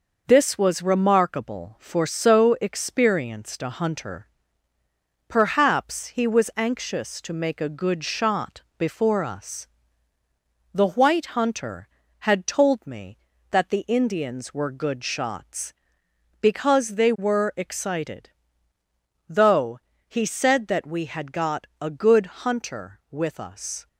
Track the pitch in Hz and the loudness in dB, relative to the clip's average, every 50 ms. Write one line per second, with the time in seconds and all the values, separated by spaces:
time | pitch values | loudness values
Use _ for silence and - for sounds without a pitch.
0 | _ _ _ _ _ - 233 277 277 - - - 196 185 170 - 175 185 190 190 | _ _ _ _ _ 6 6 6 6 2 -2 0 0 0 0 0 0 0 0 2
1 | 190 202 202 190 180 - - 139 113 - 107 92 85 98 110 _ - - - 175 | 4 4 4 4 4 2 -2 -10 -8 -8 -10 -10 -12 -14 -16 _ -20 -4 -2 -2
2 | 160 151 - - - 233 220 220 220 233 240 - 208 196 - - - - _ - | -2 0 -4 2 4 6 6 6 6 4 2 0 -2 -6 -6 -8 -10 -6 _ 2
3 | 247 220 196 170 127 117 110 107 107 - - - 135 127 127 - 175 160 160 - | 2 2 2 0 -2 -6 -10 -12 -12 -14 -12 -10 -10 -10 -6 -4 -4 -4 -4 -6
4 | - 107 90 85 - _ _ _ _ _ _ _ _ _ _ _ _ _ _ _ | -10 -12 -12 -12 -14 _ _ _ _ _ _ _ _ _ _ _ _ _ _ _
5 | _ _ _ _ _ _ - 233 214 - - 294 294 262 175 139 - - - - | _ _ _ _ _ _ 2 2 2 4 4 4 4 4 4 0 -2 -6 -12 -12
6 | - - _ - 240 233 214 233 220 - _ 220 226 233 247 - - - - 175 | -12 -8 _ -2 0 4 4 4 2 2 _ -4 -2 -2 -2 -4 -6 -6 -6 -6
7 | 180 - - - - - 170 165 165 160 160 - 156 151 151 143 180 185 180 160 | -6 -8 -12 -14 -10 -8 -6 -4 -4 -4 -4 -4 -6 -6 -4 -4 -2 -2 -2 -2
8 | 147 - - - 226 220 208 170 - - _ - _ _ _ _ 165 156 - - | -4 -8 -4 -2 -2 0 0 -2 -6 -8 _ -20 _ _ _ _ -4 -4 0 0
9 | 226 220 214 202 165 123 101 101 - - - - - _ _ _ _ _ _ _ | 0 2 2 0 -2 -4 -8 -10 -14 -14 -16 -16 -16 _ _ _ _ _ _ _
10 | _ _ _ _ _ _ _ _ _ _ _ _ _ _ - 180 202 185 170 240 | _ _ _ _ _ _ _ _ _ _ _ _ _ _ 0 2 2 2 4 4
11 | 262 285 330 339 - - - 240 226 233 220 - - 113 98 87 104 _ _ _ | 4 4 4 0 -4 -4 -4 -2 -2 -2 -2 -6 -10 -10 -10 -12 -16 _ _ _
12 | _ _ _ _ - 214 208 190 180 - - - 285 277 269 226 _ 143 123 107 | _ _ _ _ 0 0 0 0 0 -4 2 4 4 4 4 0 _ -14 -12 -12
13 | 98 90 101 _ _ _ _ _ _ _ - 190 180 _ - 202 - - 226 247 | -14 -16 -18 _ _ _ _ _ _ _ 0 0 0 _ -2 -4 -2 0 0 0
14 | 254 226 202 165 147 127 123 127 120 - - 143 147 143 131 131 - 147 135 123 | 0 0 -2 -4 -4 -6 -6 -10 -12 -10 -6 -4 -4 -4 -4 -4 -4 -4 -4 -6
15 | 120 - - - 131 113 104 87 - _ - - - - _ _ _ _ _ _ | -8 -8 -6 -4 -4 -6 -6 -8 -12 _ -12 -12 -12 -12 _ _ _ _ _ _
16 | _ _ _ _ _ _ _ _ - 214 202 - - 285 277 269 247 220 202 202 | _ _ _ _ _ _ _ _ 2 2 2 4 2 4 4 4 2 0 -2 2
17 | 226 233 233 196 190 208 208 208 208 208 - - 180 _ - - - 202 180 165 | 2 2 2 0 0 0 0 2 0 -2 -4 -6 -8 _ -8 -8 -6 -6 -6 -6
18 | 156 139 101 - _ _ _ _ _ _ _ _ _ _ _ _ _ _ _ _ | -6 -8 -12 -16 _ _ _ _ _ _ _ _ _ _ _ _ _ _ _ _
19 | _ _ _ _ _ _ 160 208 214 214 196 151 127 117 120 120 _ _ _ _ | _ _ _ _ _ _ 2 4 6 6 6 4 2 -2 -8 -14 _ _ _ _
20 | _ _ - 233 220 - - - - 262 269 269 220 - 202 165 - 151 160 170 | _ _ -4 -4 -4 -4 -4 0 2 2 2 2 0 -2 -4 -4 -2 -4 -6 -6
21 | 165 147 - 165 147 139 135 170 165 156 151 - - _ _ _ 151 160 151 131 | -6 -6 -8 -10 -10 -8 -4 -4 -2 -2 -2 -6 -8 _ _ _ -8 -8 -6 0
22 | - 220 226 220 190 - - - - 247 247 233 - - 131 110 90 98 101 _ | 4 6 6 6 4 -2 -16 -6 -4 -4 -4 -4 -6 -10 -12 -12 -12 -14 -20 _
23 | _ _ - 143 165 156 _ - 110 87 95 - - - - - - _ _ | _ _ -6 -6 -6 -6 _ -10 -14 -14 -14 -14 -12 -12 -12 -12 -14 _ _